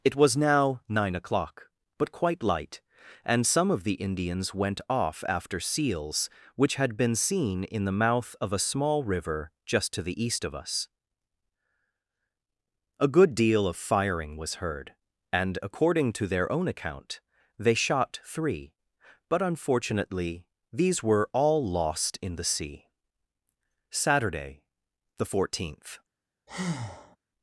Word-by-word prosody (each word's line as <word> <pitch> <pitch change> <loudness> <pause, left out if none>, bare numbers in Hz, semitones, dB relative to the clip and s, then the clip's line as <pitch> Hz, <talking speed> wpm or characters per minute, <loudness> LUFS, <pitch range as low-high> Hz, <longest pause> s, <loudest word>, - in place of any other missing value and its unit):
It 135 - +3
was 145 -2 +6
now 140 -4 +4
nine 105 -4 +1
o'clock, 90 - -4 0.3
but - - -1
quite 170 -1 -1
light, 105 -4 -2 0.4
and 120 0 +2
some 170 - +5
of 180 - 0
the 105 - 0
Indians 95 -1 -4
went 100 0 -2
off - - -1
after - - -3
seals 105 - -1 0.3
which 140 +4 +3
had 135 -6 0
been 120 -2 +2
seen 105 - +1
in 105 0 -4
the 95 - -1
mouth 115 +4 +1
of 105 - -3
a 100 - -1
small 145 +9 +1
river 80 - -4
just - - +1
to - - -3
the 90 +5 -6
east 120 -1 0
of - - -5
us. - - -3 2.1
A 140 - +5
good 175 - +7
deal 110 -2 +4
of 85 - -4
firing 85 -6 -1
was 80 0 -5
heard, - - -8 0.4
and 95 0 +1
according 155 - +2
to 100 0 -3
their 90 -1 0
own - - 0
account - - -7 0.4
they 115 -1 +4
shot - - +1
three, 95 - -5 0.6
but 170 +3 +2
unfortunately 100 - -2 0.3
these 175 -2 +2
were 105 -1 +3
all 150 +1 +4
lost 85 -4 0
in 90 -2 -7
the 85 - -7
sea. 75 -4 -2 1.0
Saturday, 70 +1 +1 0.5
the - - -1
Fourteenth. - - -4
105 Hz, 135 wpm, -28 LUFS, 90-140 Hz, 2.1 s, good